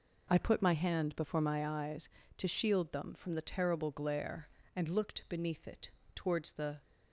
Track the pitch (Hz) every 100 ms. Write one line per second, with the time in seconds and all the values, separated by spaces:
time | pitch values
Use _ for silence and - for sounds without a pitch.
0 | _ _ - 180 - 226 185 156 175 165
1 | 151 - 156 160 151 151 151 151 147 151
2 | - - - - 180 - 220 196 165 143
3 | - 170 185 160 - - 180 165 156 143
4 | 147 147 - 160 147 - - - 156 190
5 | 208 - - 170 170 160 - - - -
6 | - - 185 170 - - 151 147 _ _
7 | _